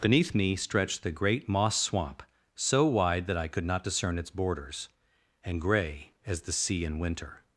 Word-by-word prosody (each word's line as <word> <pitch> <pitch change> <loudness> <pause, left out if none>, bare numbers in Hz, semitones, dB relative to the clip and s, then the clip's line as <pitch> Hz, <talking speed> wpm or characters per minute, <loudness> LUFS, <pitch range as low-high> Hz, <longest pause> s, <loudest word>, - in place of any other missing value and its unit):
Beneath 140 +10 +5
me 95 -2 +3
stretched 95 - 0
the 85 - -2
great 100 - 0
moss 105 +3 +3
swamp, 90 -10 0 0.3
so 140 +3 +4
wide 90 - +2
that 100 - 0
I 80 -1 -3
could 85 - -4
not 90 +1 -1
discern 95 -2 -1
its 85 0 -6
borders, 85 -6 -4 0.5
and 85 -2 -5
grey 80 -6 0
as - - -4
the - - -8
sea 90 -3 +1
in 75 -1 -5
winter. 85 -1 -6
90 Hz, 180 wpm, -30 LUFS, 85-100 Hz, 0.5 s, Beneath